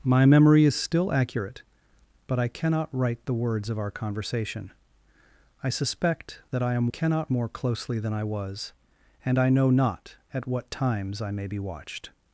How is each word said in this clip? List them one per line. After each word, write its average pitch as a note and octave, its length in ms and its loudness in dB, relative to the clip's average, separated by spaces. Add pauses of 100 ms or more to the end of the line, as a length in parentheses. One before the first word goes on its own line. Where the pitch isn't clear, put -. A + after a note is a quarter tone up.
"My B2+ 220 4
memory D3+ 400 8
is C#3+ 100 4
still F3 360 -2
accurate, B2 500 -4 (640)
but B2+ 120 0
I A#2+ 80 0
cannot D#3+ 440 -2
write B2+ 340 -2
the C3 80 -2
words A2+ 360 -2
of A2 80 -2
our G2+ 140 -4
conversation. G#2+ 800 -6 (920)
I C3+ 60 -2
suspect - 680 -4 (120)
that B2+ 120 -2
I B2 100 0
am A#2+ 140 0
cannot D#3+ 440 -2
more A#2+ 180 -2
closely A#2+ 500 -4
than G#2+ 140 -4
I G#2+ 100 -4
was, G2+ 500 -8 (520)
and B2+ 140 2
I C3 100 4
know C3 220 4
not B2+ 460 0 (180)
at B2+ 120 -6
what B2+ 240 -6
times G2+ 520 -4
I G2+ 80 -4
may G2+ 160 -4
be G2+ 120 -6
watched. F#2 520 -10 (220)